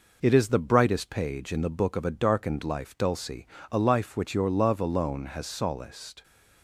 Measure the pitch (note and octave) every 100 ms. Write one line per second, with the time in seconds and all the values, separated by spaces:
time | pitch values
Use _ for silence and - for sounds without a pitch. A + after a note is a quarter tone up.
0 | _ _ B2+ C3 A2 A#2+ D2+ A#2+ A#2+ F#2
1 | - - D#2 C#2 C2 E2 E2+ E2 F#2+ F#2
2 | E2+ D#2 A2 G#2+ - D2 D#2 D2 C2+ -
3 | F#2+ E2+ - C2 - - - G#2+ A2+ A#2+
4 | G#2 - F#2 G2+ F#2+ F#2 A2 G2 F2 F2+
5 | D#2+ C#2 C2+ D#2 D2+ - G2 C2 B1 -
6 | - - _ _ _ _